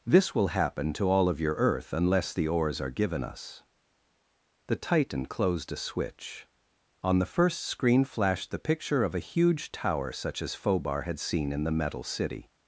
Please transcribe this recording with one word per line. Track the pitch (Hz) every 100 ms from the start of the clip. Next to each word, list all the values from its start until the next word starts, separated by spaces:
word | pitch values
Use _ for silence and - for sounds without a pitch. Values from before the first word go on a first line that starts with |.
"This | - 165 -
will | - 95
happen | 95 78 - 76
to | - 95
all | 95 90
of | 78
your | 78
Earth | 76 120 65 -
unless | 80 87 95 -
the | - 78
ores | 85 78 73
are | 67
given | 67 104 78
us." | 57 - - - _ _ _ _ _ _ _ _ _ _ -
The | 117
titan | - 165 139 69 64
closed | - 95 87 -
a | 76
switch. | - - 62 - - - - _ _ _ _ _
On | 92 92
the |
first | 90 - 175 -
screen | - - 123 127
flashed | 131 - 98 92 -
the | -
picture | - 160 - 143
of | 98
a | 90
huge | - 165 170 156 -
tower | - 104 78 67
such | - 80 -
as | 78
Phobar | - 104 92 71 71
had | 78 78
seen | - 85 71
in | 71
the | 78
metal | 80 76 64
city. | - - 82 58 - _